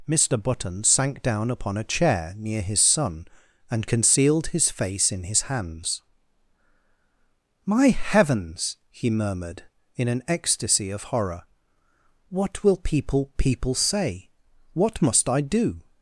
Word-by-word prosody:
Mister 150 -3 +3
Button, 105 -4 -6
sank 135 +3 +4
down 115 -1 -2
upon 105 -4 -7
a 110 - -4
chair 110 - 0
near 110 0 -6
his 100 0 +1
son 80 +1 +4 0.4
and 110 -4 -4
concealed 140 +8 +4
his 170 -5 +2
face 100 +4 0
in 95 -3 -8
his 105 +3 +2
hands. 90 - -5 1.6
"My 250 +7 +4
heavens!" 125 - 0
he 120 - -4
murmured, 100 -6 -5 0.3
in 125 - -2
an 120 +1 -2
ecstasy 115 - +1
of 105 +2 -9
horror. 95 -9 -5 0.9
"What 195 +2 -5
will 195 -3 +4
people 140 -5 -3
people 130 -1 -2
say? 165 - -1 0.4
What - - -1
must - - +4
I 140 - +1
do?" 145 - -2
120 Hz, 130 wpm, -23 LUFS, 100-140 Hz, 1.6 s, sank